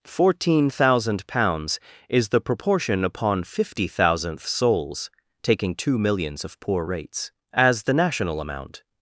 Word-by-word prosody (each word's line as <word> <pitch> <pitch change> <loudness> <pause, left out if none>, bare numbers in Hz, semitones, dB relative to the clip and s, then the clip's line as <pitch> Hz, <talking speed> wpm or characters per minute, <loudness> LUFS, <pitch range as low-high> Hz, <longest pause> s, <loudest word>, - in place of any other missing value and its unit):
Fourteen 165 -4 +3
thousand 120 -7 +2
pounds 85 -11 0 0.3
is 120 -3 +2
the 120 +2 +3
proportion 125 - 0
upon 95 +1 -1
fifty 110 - -3
thousandth 85 -1 0
souls, - - 0 0.3
taking 90 -2 +1
two 135 +5 0
millions 90 -9 -1
of - - -13
poor 90 -5 -2
rates, 85 -3 -6 0.2
as 125 -3 +5
the 135 - +1
national 135 - +1
amount. 70 -3 -10
105 Hz, 135 wpm, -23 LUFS, 85-130 Hz, 0.3 s, as